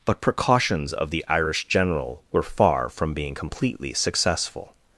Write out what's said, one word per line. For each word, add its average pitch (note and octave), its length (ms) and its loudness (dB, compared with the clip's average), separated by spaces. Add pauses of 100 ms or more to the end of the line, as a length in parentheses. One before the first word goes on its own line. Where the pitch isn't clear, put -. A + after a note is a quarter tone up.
But - 160 0
precautions A2 720 2
of D#2 180 -4
the D#2+ 160 -2
Irish D#2+ 400 0
general D#2 640 0
were E2+ 120 2
far C#2 460 2
from D#2 240 -2
being D2 220 -4
completely D2 600 -4
successful. - 800 -2 (240)